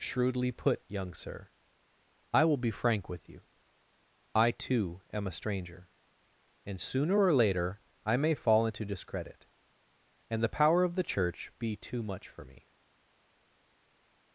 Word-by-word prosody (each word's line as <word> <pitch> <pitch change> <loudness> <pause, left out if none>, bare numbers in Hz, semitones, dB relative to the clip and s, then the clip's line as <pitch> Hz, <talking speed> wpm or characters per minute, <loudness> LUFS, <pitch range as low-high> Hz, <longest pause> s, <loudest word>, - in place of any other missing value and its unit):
"Shrewdly 125 0 0
put, 125 +2 0
young 95 -3 -5
sir. - - -10 0.8
I 155 - +7
will 155 -2 +4
be 120 -2 0
frank 110 -3 0
with 90 -3 -9
you. - - -17 0.9
I 115 +2 +6
too 100 -8 -1
am 105 -2 -3
a - - -5
stranger, 90 -1 -6 0.7
and 100 -2 -7
sooner 155 +10 +2
or 190 -5 +6
later 95 -5 +2 0.2
I 110 +3 +3
may 155 +4 +3
fall 115 -2 +4
into 110 -1 -3
discredit, 100 -2 -7 0.8
and 115 0 -2
the 110 - 0
power 160 +4 +6
of 180 0 0
the 185 - +1
church 90 - -2
be 110 -3 -3
too 120 +3 -6
much 100 -3 -7
for - - -15
me. 65 - -20
110 Hz, 145 wpm, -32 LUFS, 95-130 Hz, 0.9 s, I